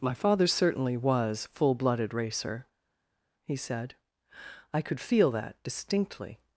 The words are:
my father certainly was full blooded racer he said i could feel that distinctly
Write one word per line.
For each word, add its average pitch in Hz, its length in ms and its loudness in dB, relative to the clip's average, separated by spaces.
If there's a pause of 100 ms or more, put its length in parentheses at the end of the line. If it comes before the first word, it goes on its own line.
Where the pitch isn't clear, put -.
my 127 120 0
father 202 320 4
certainly 131 500 0
was 117 540 0
full 135 240 2
blooded 120 400 0
racer 113 520 -6 (760)
he 139 140 -4
said 123 380 -6 (800)
i 156 80 2
could 151 200 -4
feel 214 300 4
that - 300 -6
distinctly - 800 -4 (180)